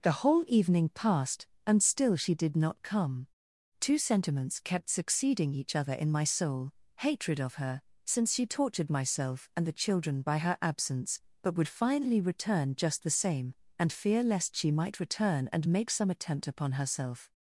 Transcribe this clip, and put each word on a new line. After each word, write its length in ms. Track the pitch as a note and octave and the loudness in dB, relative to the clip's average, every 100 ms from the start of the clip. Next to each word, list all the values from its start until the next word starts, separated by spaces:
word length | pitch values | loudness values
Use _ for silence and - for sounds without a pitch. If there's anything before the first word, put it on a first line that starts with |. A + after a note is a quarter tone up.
The 180 | F3 D3 | 2 2
whole 220 | C4+ E4 D#4+ | 4 4 4
evening 420 | A#3 F3 F3 D#3+ | 4 6 4 2
passed, 560 | - A3 D#3+ C3 - - - - | 0 2 2 0 -6 -10 -8 2
and 160 | G#3+ | 4
still 320 | - - C4 | 4 2 2
she 180 | E3+ - | 2 0
did 220 | E3 D#3+ | 0 2
not 260 | D#3 D#3 - | 2 0 -2
come. 460 | - G#3 D#3 B2+ B2+ _ _ _ _ _ | -4 -2 -2 -4 -10 _ _ _ _ _
Two 200 | - D4 | 0 0
sentiments 600 | - G#3 F3+ C#3+ F3 - | 2 2 2 -2 -2 -6
kept 300 | - F3+ - | -4 -4 -2
succeeding 640 | - E3 - C4+ A3+ D3 | -4 0 0 2 2 0
each 220 | C3+ C3+ | -2 -2
other 180 | D3+ C#3 | -2 -2
in 180 | C3 D3+ | 0 0
my 120 | D3+ | 2
soul, 480 | D3 - D#3+ C3 C3 - - - | 0 0 0 -2 -6 -12 -20 -4
hatred 420 | C#4 C#4+ - C#3 | -2 -2 -2 -2
of 160 | C3 | -4
her, 280 | - C3 C3 _ - | -4 -6 -6 _ -14
since 300 | - B3 A3+ | -4 0 0
she 140 | - B3 | 0 -2
tortured 420 | - C4+ - D#3 | 0 -2 0 -2
myself 600 | C#3+ C3 - C3 C3 - | 0 0 -2 -4 -4 -6
and 120 | - D#3+ | -2 -2
the 120 | - | -2
children 440 | - F#3 D#3 C3+ | 0 0 0 -2
by 160 | C3+ D3+ | 0 0
her 180 | E3+ - | 0 0
absence, 640 | E3+ D3 - C3 - - - _ | -2 -2 -4 -4 -4 -8 -10 _
but 100 | F#3 | -2
would 140 | E3+ D#3 | 0 -2
finally 520 | - A#3 C#4+ C4+ A3+ | 0 0 2 2 2
return 560 | F3+ F3 G#3 F#3+ C#3 | 0 -2 0 0 0
just 280 | C3 E3 - | 0 -2 -2
the 80 | E3+ | -2
same, 420 | - G3 C#3+ B2+ - - - | 0 0 -2 -4 -10 -20 -2
and 160 | E3+ | -2
fear 300 | - G#3 A3 | 0 0 2
lest 320 | A#3+ G3 - | 2 0 -2
she 160 | - D#3 | -2 0
might 280 | D3 F3 - | 2 0 -4
return 480 | E3+ - G#3+ D3 C3 | -6 0 0 2 0
and 160 | E3 D#3+ | 0 2
make 220 | F#3 A#3 | 0 0
some 200 | - G3 | 0 0
attempt 380 | E3+ - C#3+ D3 | -2 -4 -4 -4
upon 240 | - C#3+ | -4 -2
herself. 580 | C3 C#3 - B2+ B2 - _ | -2 -2 -4 -6 -8 -14 _